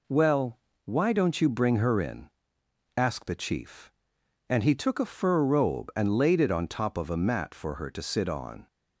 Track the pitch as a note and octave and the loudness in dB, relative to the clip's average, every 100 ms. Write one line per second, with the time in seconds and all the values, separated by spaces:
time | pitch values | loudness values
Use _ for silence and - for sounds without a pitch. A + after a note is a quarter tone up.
0 | _ C#3 D#3+ C#3+ C3 - _ _ - B2 | _ 2 4 2 -2 -8 _ _ -4 -2
1 | G#3 G#3 F3+ - D#3 A#2 B2 A#2 A#2+ G#2+ | 0 2 2 2 0 2 2 4 2 2
2 | D2 A#1 - _ _ _ _ _ _ - | 0 -6 -16 _ _ _ _ _ _ -2
3 | B2+ - - A2 - C#2+ A#1+ - - _ | 0 -2 -6 -6 -4 -6 -6 -20 -20 _
4 | _ _ _ _ _ B2 A2+ C#3 C4 B3+ | _ _ _ _ _ 0 2 2 -2 -2
5 | B3 - F#3 F3 C3+ D3 G#2+ C2 - - | -6 -2 0 2 2 2 2 0 -6 -2
6 | G#2 G#2+ D3 F3+ C3+ E2+ E2+ - G#2+ - | 0 2 2 2 2 0 -4 -4 -4 -4
7 | D#2+ E2+ G2 A2+ D#2+ - D#2 D2 C#2+ - | -4 0 0 -2 -6 -8 -8 -6 -8 -8
8 | - A2+ F2+ D2 B1 G#1+ - _ _ _ | -4 -4 -2 -4 -8 -14 -18 _ _ _